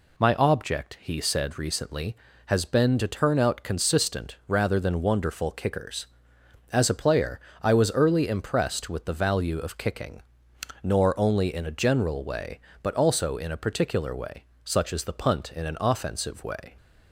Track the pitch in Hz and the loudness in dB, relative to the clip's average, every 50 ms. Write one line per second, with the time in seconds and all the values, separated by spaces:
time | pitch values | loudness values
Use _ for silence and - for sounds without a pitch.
0 | _ _ _ _ 113 117 117 - 135 147 156 123 - - 80 69 65 _ - - | _ _ _ _ 2 2 4 4 4 4 4 2 0 -4 -6 -6 -6 _ -18 -14
1 | - - 82 76 - - - 80 71 73 - - 76 80 - - - - - 73 | -8 -6 -6 -4 -2 -2 -2 0 -2 -2 -4 -6 -4 -4 -4 -4 -6 -8 -8 -6
2 | 78 101 - _ - - - - _ - 101 92 85 - - 120 120 123 127 120 | -6 -6 -8 _ -18 -20 -20 -20 _ 0 0 0 0 2 2 4 4 4 4 2
3 | 110 101 - - 151 151 151 139 120 120 - - - - 98 87 - - - 151 | 0 -2 0 0 2 2 4 4 4 2 2 -2 -4 -6 -4 -2 0 2 2 2
4 | - - - 64 58 - - _ _ - 101 101 104 95 98 98 90 92 87 85 | 0 0 -4 -8 -10 -10 -16 _ _ 0 2 2 2 2 2 2 2 2 0 2
5 | 82 101 110 104 85 80 - - 85 78 - - - 101 - - - - - - | 2 2 2 2 0 -4 -4 -4 -6 -6 -6 -4 -6 -6 -6 -6 -12 -10 -12 -12
6 | - _ _ _ _ _ _ _ _ _ - - _ _ - 117 123 - 110 - | -12 _ _ _ _ _ _ _ _ _ -20 -20 _ _ 2 2 4 4 0 2
7 | - 151 160 139 76 60 62 - - - - - - 110 113 113 110 101 - 127 | 2 2 4 4 2 0 -6 -12 -16 -20 -16 -2 2 4 6 6 6 4 4 4
8 | 147 160 170 165 151 - 107 98 - - - 127 80 - - - - - 85 78 | 4 4 4 2 2 0 -2 -4 -2 -2 0 0 0 0 -4 -6 -6 -6 -6 -6
9 | - - 85 78 95 98 98 95 90 85 82 78 - 87 - - - 110 - - | -4 -4 -2 0 2 2 2 2 2 0 -2 -2 -4 -6 -8 -4 -4 -4 -4 -4
10 | - 50 - - - _ _ _ _ _ _ _ - - - - - 92 98 98 | -12 -12 -12 -18 -20 _ _ _ _ _ _ _ -16 -16 -14 -8 -2 2 4 6
11 | 95 95 - - 104 107 107 101 95 90 - 85 82 80 78 - - 123 135 135 | 4 4 4 4 2 2 4 2 0 0 -2 -4 -6 -6 -4 0 2 2 4 4
12 | 101 80 73 69 67 69 64 57 50 50 - - - - - - - 98 - - | 2 0 -2 -4 -6 -6 -6 -6 -6 -8 -12 -14 -16 -20 -20 -6 -6 -2 0 2
13 | 143 165 - - - 76 67 60 78 82 80 - - 110 - - 175 - - 92 | 2 2 2 2 -2 -2 -2 -4 -4 -6 -6 -2 -4 -4 0 0 -2 0 0 -2
14 | 78 65 64 64 60 - - - _ _ _ _ _ - - 95 87 - - - | -2 -2 -6 -6 -8 -10 -10 -16 _ _ _ _ _ -2 0 0 0 0 -4 -6
15 | - - - - - 131 98 76 - - - 82 82 78 78 - 101 117 127 - | -6 -6 -10 0 0 0 0 0 -4 -10 -8 -6 -6 -6 -4 -2 0 0 0 0
16 | - 69 - - - - - - - - - - - - - - _ _ _ - | -4 -8 -8 -6 -8 -8 -10 -10 -10 -8 -8 -8 -12 -18 -20 -20 _ _ _ -20
17 | _ _ | _ _